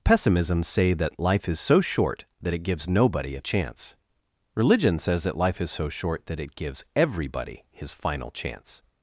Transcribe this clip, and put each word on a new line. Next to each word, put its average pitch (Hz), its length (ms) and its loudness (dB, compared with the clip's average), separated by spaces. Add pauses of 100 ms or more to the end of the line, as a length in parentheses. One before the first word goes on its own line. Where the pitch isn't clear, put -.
Pessimism 87 600 4
say 92 300 2
that 80 260 -2
life 92 280 0
is 82 120 -2
so 156 200 4
short - 460 -2 (160)
that 87 120 -2
it 85 100 -6
gives 87 260 -4
nobody 82 460 2
a 67 60 -10
chance; - 540 -4 (600)
religion 120 440 4
says 87 260 0
that 87 120 -2
life 92 240 0
is 87 100 -2
so 78 180 -4
short - 380 -6
that 78 140 -6
it 73 140 -10
gives 71 300 -8 (100)
everybody 73 800 -2
his - 200 -12
final - 380 -6
chance. - 500 -10 (220)